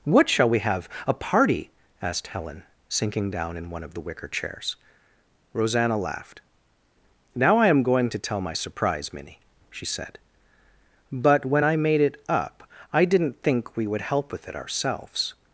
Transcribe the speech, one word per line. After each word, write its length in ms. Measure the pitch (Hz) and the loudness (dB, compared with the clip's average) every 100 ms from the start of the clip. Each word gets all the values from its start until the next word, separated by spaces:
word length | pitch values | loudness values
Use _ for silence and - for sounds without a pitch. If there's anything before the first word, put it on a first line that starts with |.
"What 260 | - 214 320 | 6 4 4
shall 200 | - 120 | 4 4
we 80 | 113 | 4
have? 300 | 110 92 - - | 2 -2 -6 -6
A 80 | - | -2
party?" 600 | - - 208 254 90 - _ _ _ | -2 2 2 4 2 -4 _ _ _
asked 240 | 90 85 - | -6 -6 -8
Helen, 360 | 92 80 78 - _ _ | -10 -10 -12 -20 _ _
sinking 400 | - 107 107 101 | -4 -2 -2 -2
down 260 | 90 82 | -4 -6
in 140 | 85 85 | -6 -8
one 140 | 85 | -10
of 100 | 82 | -8
the 80 | 87 | -8
wicker 260 | 78 80 - | -8 -10 -8
chairs. 480 | - - - - - _ _ _ _ _ _ _ | -8 -8 -8 -10 -12 _ _ _ _ _ _ _
Rosanna 420 | 110 110 117 117 | -2 0 2 0
laughed. 460 | 107 87 73 - - _ _ _ _ _ _ _ _ _ | 0 -2 -6 -12 -20 _ _ _ _ _ _ _ _ _
"Now 240 | 123 135 226 | 0 4 6
I 80 | 214 | 6
am 160 | 147 | 4
going 260 | 127 127 120 | 4 2 2
to 100 | 104 | -4
tell 220 | - 104 | -6 -4
my 120 | 92 | -4
surprise, 600 | 80 87 - 101 78 73 | -6 -10 -2 -2 -2 -8
Minnie," 280 | 73 73 - _ _ _ | -12 -16 -20 _ _ _
she 160 | - | -12
said. 320 | - - - - _ _ _ _ _ _ _ _ _ | -10 -8 -10 -14 _ _ _ _ _ _ _ _ _
"But 340 | 131 139 143 | 2 4 4
when 200 | 131 143 | 4 2
I 120 | 147 160 | 2 2
made 240 | 156 156 | 2 4
it 240 | 143 - - | 2 0 -2
up 340 | 151 73 _ - - - | -2 -2 _ -20 -20 -2
I 100 | 147 | 2
didn't 380 | 180 185 156 - | 4 4 2 0
think 340 | 156 123 - - | 0 0 -2 -4
we 120 | 107 | -2
would 200 | 104 - | -2 0
help 240 | 143 143 | -2 -2
with 160 | - - | -10 -10
it 80 | 71 | -12
ourselves. 800 | 65 - 135 104 - - - - _ | -8 -4 -4 -4 -8 -6 -6 -10 _